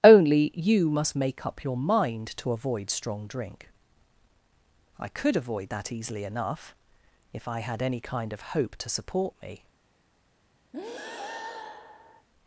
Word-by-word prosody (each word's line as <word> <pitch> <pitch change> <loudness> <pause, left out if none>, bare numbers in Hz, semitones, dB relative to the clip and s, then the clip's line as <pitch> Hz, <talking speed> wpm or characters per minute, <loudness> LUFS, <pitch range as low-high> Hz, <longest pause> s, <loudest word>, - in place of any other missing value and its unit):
Only 155 -9 +12
you 180 -1 +4
must 150 0 +1
make 135 -2 -2
up - - -6
your 130 -3 -3
mind 125 - +1
to 125 - -2
avoid 115 -4 -3
strong 105 +1 -2
drink." 105 -2 -9 1.2
"I - - -8
could 290 +1 +1
avoid 110 -6 -3
that 105 +1 -5
easily 115 -3 -6
enough, 110 +3 -5 0.6
if - - -10
I 115 -1 -3
had 115 +1 -5
any 130 -2 -1
kind 115 -4 -5
of 100 - -12
hope - - -1
to - - -6
support 190 0 -1
me!" - - -14
125 Hz, 130 wpm, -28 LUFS, 110-150 Hz, 1.2 s, Only